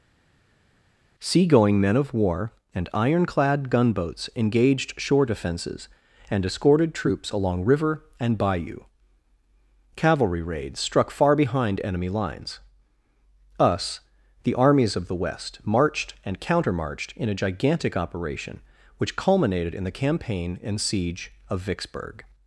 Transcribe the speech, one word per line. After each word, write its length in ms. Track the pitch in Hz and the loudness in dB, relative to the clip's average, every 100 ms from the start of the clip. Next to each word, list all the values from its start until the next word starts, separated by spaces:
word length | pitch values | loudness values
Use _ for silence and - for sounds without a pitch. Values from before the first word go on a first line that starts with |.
| _ _ _ _ _ _ _ _ _ _ _ _ | _ _ _ _ _ _ _ _ _ _ _ _
Seagoing 600 | - 165 185 135 104 101 | 2 4 6 8 8 6
men 160 | 98 117 | 4 2
of 180 | 147 | 0
war 400 | 113 101 85 113 _ _ 98 | 0 0 0 -6 _ _ -8
and 120 | 87 | -4
ironclad 760 | 107 120 170 175 - 139 143 135 | 0 2 2 2 2 2 0 0
gunboats 600 | 120 123 95 85 - - - | 2 2 2 -4 -8 -10 -2
engaged 640 | 110 113 131 131 - - | 0 4 4 2 -4 -10
shore 260 | - 139 131 | 0 2 2
defenses 640 | 104 87 82 - - - _ _ _ - | -2 -4 -6 -8 -12 -14 _ _ _ -4
and 160 | 101 92 | -2 -2
escorted 480 | - 143 151 165 | 2 4 4 2
troops 380 | - - 95 - | -2 -2 -2 -4
along 320 | 107 95 90 | -2 -2 0
river 420 | 92 151 156 151 _ _ | 2 2 0 -4 _ _
and 180 | 120 104 | -2 0
bayou; 460 | 101 90 76 - - _ _ _ _ _ _ _ _ _ _ - | 0 0 -6 -12 -18 _ _ _ _ _ _ _ _ _ _ 0
cavalry 480 | 160 156 107 87 | 2 2 2 0
raids 360 | 82 78 69 - | -4 -6 -8 -8
struck 300 | - 135 117 | 0 0 0
far 240 | - 147 | 2 4
behind 460 | 147 143 135 117 98 | 4 2 0 0 -2
enemy 280 | 104 90 90 | -2 -4 -2
lines 520 | 104 92 50 - - - _ _ _ _ _ _ _ _ - | -2 -4 -6 -14 -18 -20 _ _ _ _ _ _ _ _ 2
us 420 | 120 87 - - _ _ _ _ | 2 2 -6 -12 _ _ _ _
the 100 | 120 | -4
armies 420 | - 131 143 113 98 | 4 4 6 2 0
of 120 | 87 | -4
the 80 | 90 | -4
West 440 | 90 - - - - | -4 -6 -14 -10 0
marched 480 | 113 147 - - - | 2 2 0 -10 -10
and 160 | 98 92 | -10 -8
countermarched 760 | - 170 143 87 78 - - - | 0 0 0 -2 -4 -8 -12 -6
in 100 | 113 | -4
a 120 | 98 | -2
gigantic 580 | 98 92 135 165 120 95 | -4 0 0 0 -2 -2
operation 640 | 85 87 82 65 - - - _ _ _ | -4 -6 -8 -8 -12 -16 -20 _ _ _
which 180 | 110 - | -6 -2
culminated 580 | - 190 127 90 85 | 2 2 2 0 -2
in 100 | 82 | -4
the 140 | 92 - | -6 -2
campaign 640 | 135 165 - 95 87 87 | -2 -2 -2 -4 -4 -6
and 180 | - 104 | -6 -4
siege 520 | - 101 87 85 - - - | -2 -2 -2 -6 -14 -20 -8
of 100 | 98 | -6
Vicksburg. 680 | 98 87 - - - 113 - _ | -4 -6 -8 -12 -14 -16 -20 _